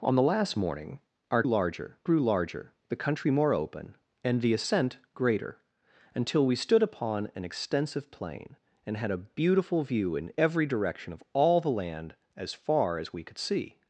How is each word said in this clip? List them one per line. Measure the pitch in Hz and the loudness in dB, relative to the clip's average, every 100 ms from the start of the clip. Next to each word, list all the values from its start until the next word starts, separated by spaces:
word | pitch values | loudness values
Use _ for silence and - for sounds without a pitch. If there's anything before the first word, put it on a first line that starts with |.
On | - | 4
the | 127 | 4
last | 139 196 202 110 | 4 2 0 0
morning | 90 73 76 139 _ _ _ | -2 -2 -8 -14 _ _ _
our | 117 123 | 2 4
larger | 110 90 - - - | 2 2 -2 -12 -8
grew | - 165 | 0 2
larger, | 120 98 85 - - _ _ | 4 2 0 -6 -12 _ _
the | 127 | -4
country | - 147 156 | -2 0 2
more | 139 151 | 2 2
open, | 95 78 78 - - _ _ | 2 -2 -8 -14 -16 _ _
and | 123 123 | -2 2
the | 117 | 2
ascent | 110 - 202 127 - _ | 2 2 2 0 -2 _
greater, | - 123 110 - - _ _ _ _ _ | -2 0 0 -2 -14 _ _ _ _ _
until | - 120 160 | -4 0 2
we | 131 | 2
stood | 123 - 226 | 2 4 4
upon | 220 - 117 104 107 | 4 -2 -4 -2 -4
an | - | -6
extensive | 90 - - 143 151 143 - | -10 -10 -2 -2 0 -6 -10
plain | - 90 73 - - _ _ | -12 -10 -10 -16 -20 _ _
and | - 107 | -8 -4
had | 113 | -4
a | 92 | -4
beautiful | 101 - 170 190 180 170 | -6 -2 2 2 0 -4
view | 135 117 92 78 | -2 -2 0 -2
in | 80 - | -4 0
every | 160 165 151 | 2 2 0
direction | 120 95 - - | 0 -2 -4 -12
of | 80 - | -12 -6
all | 139 156 175 | 0 4 4
the | 156 | 2
land | 110 87 80 80 - _ - | -2 -4 -6 -10 -16 _ -12
as | 92 | -10
far | - - 151 98 85 | -8 -2 0 2 -2
as | 82 | -6
we | 87 | -10
could | 82 - | -12 -12
see. | - 202 - _ | -4 -4 -4 _